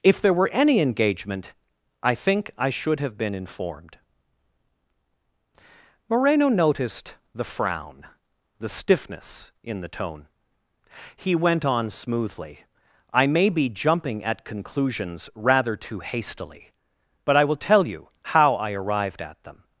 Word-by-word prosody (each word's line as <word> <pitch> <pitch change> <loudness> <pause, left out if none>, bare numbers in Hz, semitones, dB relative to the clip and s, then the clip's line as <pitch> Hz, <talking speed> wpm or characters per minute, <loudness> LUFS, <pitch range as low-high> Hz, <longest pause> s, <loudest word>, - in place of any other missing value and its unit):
If 195 - +7
there 200 -3 +5
were 185 +2 +3
any 280 +1 +5
engagement, 105 - -1 0.5
I 125 0 +3
think 195 - 0
I 135 +2 0
should 155 +4 -1
have 135 -7 -5
been 105 -3 -2
informed." 85 -3 -10 2.1
Moreno 280 +5 +4
noticed 150 - 0 0.2
the - - -4
frown, - - -5 0.5
the - - -7
stiffness - - -2
in 110 -5 -7
the 85 - -11
tone. 80 -5 -8 0.9
He 185 -2 -1
went 170 -2 +2
on 120 -5 0
smoothly. 105 - -6 0.5
"I 130 +2 +6
may 170 +8 +4
be 155 -9 +1
jumping 135 - -1
at 110 +1 -3
conclusions 105 - -5
rather 120 0 +3
too - - -10
hastily, - - -8 0.5
but 140 0 +4
I 145 - +7
will 155 +1 0
tell 200 +6 +5
you - - -10
how 150 -4 +5
I 110 - -4
arrived 100 0 -3
at - - -12
them. - - -20
125 Hz, 135 wpm, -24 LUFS, 105-160 Hz, 2.1 s, If